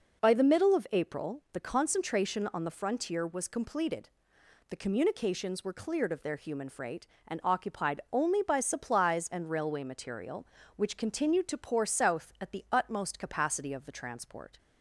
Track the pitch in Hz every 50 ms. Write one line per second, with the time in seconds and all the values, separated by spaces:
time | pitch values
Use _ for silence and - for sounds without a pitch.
0 | _ _ _ _ - 220 226 220 269 277 311 339 381 392 392 330 208 - - 185
1 | 165 _ - - 147 160 226 294 _ _ - 180 - - - 254 302 311 - 392
2 | 349 - - 202 190 - - 214 202 - - 175 165 165 - - 202 196 240 240
3 | - - 170 170 165 165 170 180 175 - - 233 233 - - 294 330 320 160 110
4 | - _ _ _ _ _ _ _ _ - - _ _ _ 185 - - 196 196 233
5 | 311 427 403 - - 196 180 - - 185 185 180 - 190 185 - - 320 330 330
6 | 254 170 160 139 - 156 151 143 - 156 151 139 139 131 - - 135 120 135 139
7 | - _ _ _ _ - 165 165 - 175 185 180 - 196 - - 170 147 147 -
8 | - _ - 247 311 339 370 415 392 - 302 269 233 - - 285 - - 247 196
9 | 180 175 165 170 170 - - 180 170 160 160 156 151 156 151 143 139 127 131 -
10 | - 131 120 110 92 123 147 - - _ _ - - - _ - 208 208 - -
11 | 233 220 - - 294 302 330 370 349 - - 277 - - 247 226 220 - - -
12 | 254 190 170 156 - - - _ 190 - - 190 - _ - 254 - - 226 202
13 | 196 - - - - - - 160 151 151 - - 131 139 139 131 139 - - -
14 | - 123 120 120 - _ - 113 - - - - _ _ _ _